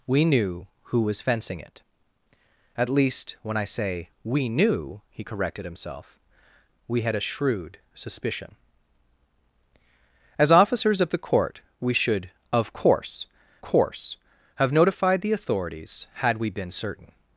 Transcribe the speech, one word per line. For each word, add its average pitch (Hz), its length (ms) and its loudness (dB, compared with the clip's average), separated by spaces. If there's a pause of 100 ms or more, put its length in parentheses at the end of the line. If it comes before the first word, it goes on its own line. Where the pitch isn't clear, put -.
We 139 180 4
knew 98 420 0 (160)
who 120 180 0
was 107 200 -2
fencing 110 380 -2
it. - 220 -18 (960)
At 120 120 0
least, 135 540 2
when 110 140 -4
I 107 80 -2
say 92 440 -4 (140)
we 127 260 0
knew," 110 520 -2 (100)
he - 120 -12
corrected 98 400 -6
himself, 85 540 -10 (720)
"we 120 140 0
had 110 140 -2
a 104 40 -2
shrewd 107 580 -4 (160)
suspicion. - 640 -6 (1800)
As 147 120 6
officers 196 500 6
of 165 100 0
the 170 80 -2
court, - 420 0 (180)
we 123 140 -2
should, 101 380 0 (200)
of - 220 0
course - 540 0 (340)
course, - 560 0 (380)
have 135 160 2
notified 185 500 4
the 214 100 -2
authorities 87 840 -2
had 117 200 2
we 110 140 -2
been 95 200 -8
certain. - 420 -6 (240)